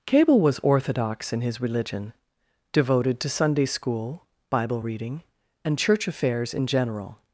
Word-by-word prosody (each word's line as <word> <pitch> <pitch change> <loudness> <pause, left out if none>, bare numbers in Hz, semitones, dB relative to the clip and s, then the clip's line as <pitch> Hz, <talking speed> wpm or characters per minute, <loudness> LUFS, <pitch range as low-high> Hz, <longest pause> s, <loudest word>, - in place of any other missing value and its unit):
Cable 285 -3 +7
was 145 -5 +3
orthodox 130 -5 0
in 115 - -2
his 120 0 -4
religion, 115 -3 -4 0.6
devoted 130 -3 +3
to 145 - -2
Sunday 145 0 +2
school, 125 +3 -5 0.2
Bible 120 -2 -1
reading, 115 +6 -7 0.4
and 150 -2 0
church 210 +5 +3
affairs 120 -8 -2
in 135 -2 -1
general. 115 -5 -2
125 Hz, 140 wpm, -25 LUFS, 115-145 Hz, 0.6 s, Cable